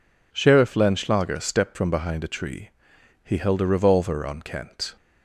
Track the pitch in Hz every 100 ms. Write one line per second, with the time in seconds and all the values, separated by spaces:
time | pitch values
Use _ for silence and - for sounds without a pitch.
0 | _ _ _ - 143 139 123 110 104 95
1 | - 104 90 71 - - 98 - 90 82
2 | 82 82 78 - 80 53 - _ _ _
3 | _ _ - 92 104 95 95 95 101 92
4 | 87 76 71 71 - 69 65 - - -
5 | _ _